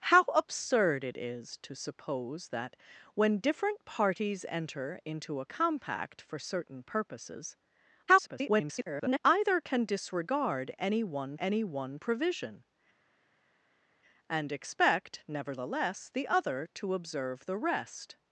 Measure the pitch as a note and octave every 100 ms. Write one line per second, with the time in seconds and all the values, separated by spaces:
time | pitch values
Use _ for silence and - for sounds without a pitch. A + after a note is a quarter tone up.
0 | - F4+ - D4+ - - - A#3+ F#3 C#3
1 | C3 - A#2+ B2 A#2 - - C3+ - -
2 | - C3+ A#2+ D#3 - A#2+ B2 _ - -
3 | - - G#3+ G#3 C#4 D#4 G4+ G#4 - -
4 | G3+ F3+ G#3 G3 - E3 D#3+ C#3+ C3+ F3+
5 | - D#3 - C#3+ C3 - E4 D4+ - G#2
6 | - - - D3+ - F#3 - C3+ - G#3+
7 | G#3 A#2+ - - - - _ _ _ _
8 | - F#4+ - - C#4 G#3 D3 - - C#3+
9 | - C4 C#4 F4+ G#4 F4+ - B3 A3+ G3
10 | - F3+ E3+ C#4 B3+ C3+ C3 - F#3+ A3
11 | G#3+ C#3 C3+ D3 F#3 G#3+ G#3+ C#3 C3 C#3+
12 | - A#3 E4 F4 A#2 G#3 _ _ _ _
13 | _ _ _ _ _ _ _ _ _ _
14 | _ _ _ D#3+ D3 C#3+ - - E4 F3+
15 | - - - D3+ C#3+ C3 B2+ C#4 F#3 G3
16 | - B3+ C#4 F#4 F3+ C3 - - G3 F#3
17 | E3 D3 C3 B2+ - F#3+ D#4 A3+ A#2+ -
18 | - - _